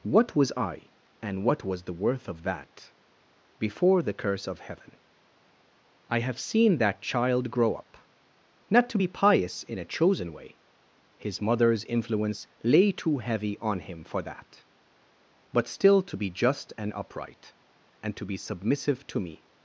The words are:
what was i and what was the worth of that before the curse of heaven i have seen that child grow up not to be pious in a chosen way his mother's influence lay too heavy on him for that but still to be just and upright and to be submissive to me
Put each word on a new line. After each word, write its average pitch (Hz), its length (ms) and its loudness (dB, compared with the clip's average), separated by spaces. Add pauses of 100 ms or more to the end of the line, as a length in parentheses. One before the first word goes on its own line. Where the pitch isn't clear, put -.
what 190 320 2
was 139 220 4
i 90 320 -4 (320)
and 98 240 -4
what 143 180 0
was 92 200 -4
the 90 100 -8
worth 110 340 -2
of 85 140 -10
that 85 500 -8 (680)
before 180 420 2
the 120 120 -2
curse 98 340 -4
of 92 140 -8
heaven - 340 -16 (1120)
i 117 120 0
have 123 180 -4
seen 220 400 2
that 107 240 0
child 127 480 0
grow 113 240 2
up - 260 -10 (720)
not 247 200 4
to - 80 -2
be 190 120 2
pious 180 560 2
in 110 140 -8
a 87 100 -8
chosen 123 460 0
way 69 240 -18 (580)
his - 240 -8
mother's 113 460 4
influence 107 600 -2 (160)
lay 175 300 6
too 151 280 -2
heavy 107 400 -4
on 104 200 -2
him 82 240 -12
for 95 180 -4
that - 440 -14 (880)
but 117 120 2
still 196 360 4
to 117 160 -8
be 98 120 -2
just 139 480 -2
and 107 140 -6
upright - 640 -12 (480)
and 107 160 -6
to 101 80 -6
be 95 100 -4
submissive 110 720 -2
to 127 120 -4
me 82 260 -8 (200)